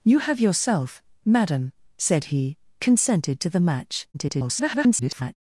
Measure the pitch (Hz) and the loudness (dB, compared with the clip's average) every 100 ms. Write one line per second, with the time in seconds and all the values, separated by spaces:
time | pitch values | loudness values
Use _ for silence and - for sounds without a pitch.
0 | 220 285 302 254 220 175 - 190 131 - | 4 2 2 0 0 2 0 -2 -2 -10
1 | _ - 220 233 190 139 127 _ - - | _ -6 2 2 2 -2 -4 _ -20 -8
2 | - 165 - 143 131 151 - _ - 240 | 0 0 0 -2 -2 -8 -20 _ 2 2
3 | - 196 143 135 175 180 175 131 - - | 2 0 0 -4 -2 0 0 0 -6 -12
4 | - 147 143 139 123 - 302 240 254 220 | -10 -8 -4 -2 -4 -2 -2 2 2 2
5 | 123 - 127 - | -2 -4 -10 -10